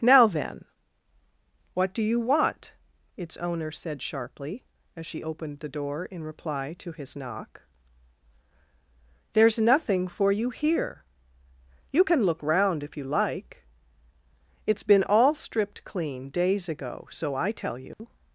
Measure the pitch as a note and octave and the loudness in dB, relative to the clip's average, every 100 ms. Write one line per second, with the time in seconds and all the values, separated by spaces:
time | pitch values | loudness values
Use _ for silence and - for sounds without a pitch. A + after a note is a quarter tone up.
0 | A#3 C4 A3 E3 - - - _ _ _ | 8 8 8 4 -4 -8 -16 _ _ _
1 | _ _ _ _ _ _ _ - F#3 G#3 | _ _ _ _ _ _ _ -2 0 0
2 | G#3+ A#3 A#3 D#4 E3 - - _ _ _ | 0 0 2 2 2 -2 -18 _ _ _
3 | _ - E3+ - F3 E3+ D#3 D3+ E3+ D3 | _ -10 -10 -6 -4 -2 -4 -6 -8 -6
4 | - C#3+ B2 - C#3+ G#3+ _ _ _ - | -6 -6 -8 -8 -8 -8 _ _ _ -12
5 | D#3+ D3+ D#3+ D#3+ D3+ C#3+ D3+ D3 C#3+ D3 | -8 -6 -6 -6 -8 -8 -8 -4 -4 -4
6 | F3+ F3 D#3 D#3 E3 C#3+ C3+ F3 F3 D#3+ | -6 -8 -8 -6 -4 -4 -4 -8 -10 -10
7 | C3+ C#3+ C3 A2 G#3+ - _ _ _ _ | -10 -8 -8 -8 -10 -18 _ _ _ _
8 | _ _ _ _ _ _ _ _ _ _ | _ _ _ _ _ _ _ _ _ _
9 | - _ _ G#3+ A3+ A3+ A3 D4 - F#3+ | -20 _ _ 4 4 6 4 4 2 0
10 | F#3 - G3 G3+ B3 - D4+ E4 C3 - | 0 0 2 2 -2 0 0 0 -2 -8
11 | _ _ _ _ - - - - _ D4 | _ _ _ _ -20 -20 -20 -20 _ 0
12 | F#4+ D#4+ F#3+ D#3+ D3 E3+ G3+ D#3+ C#3+ D3 | 4 4 2 0 0 2 2 0 -6 -8
13 | C3+ D3 G3 D3 - - _ _ _ _ | -2 0 0 -4 -10 -20 _ _ _ _
14 | _ _ _ _ _ _ - G#3 - G3+ | _ _ _ _ _ _ -2 -2 4 4
15 | - G#3+ C4 D4+ - A#3 G3+ - - F#3+ | 6 4 4 2 -4 -2 -4 -6 -8 -4
16 | D#3+ B2+ C3+ F3 F3+ G3 F3 D3+ C3 - | -4 -4 -6 0 0 0 -2 -6 -6 -8
17 | - - D3+ C3+ F3 A3 D#3+ B2 C3 - | -12 -6 -4 -2 -2 -2 -6 -6 -10 -14
18 | A3+ _ _ | -18 _ _